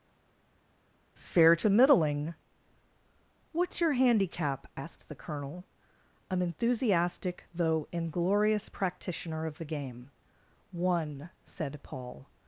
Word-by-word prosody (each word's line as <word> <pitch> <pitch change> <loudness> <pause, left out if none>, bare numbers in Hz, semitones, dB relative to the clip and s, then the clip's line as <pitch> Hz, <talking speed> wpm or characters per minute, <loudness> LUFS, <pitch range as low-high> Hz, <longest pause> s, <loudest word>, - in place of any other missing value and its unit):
"Fair 165 -1 +6
to 170 +6 +1
middling." 170 - +5 1.2
"What's 350 +2 -1
your 330 -3 +4
handicap?" 195 - +1
asked - - -9
the - - -7
Colonel, 150 +5 -7 0.6
an 185 -1 0
enthusiastic 180 -2 0
though 160 -2 0
inglorious 185 +6 +1
practitioner 175 -3 -4
of 155 -1 -6
the 165 - -6
game. 140 -4 -7 0.6
"One," 170 -4 -2
said 150 -5 -6
Paul. 125 - -10
170 Hz, 95 wpm, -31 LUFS, 150-195 Hz, 1.2 s, Fair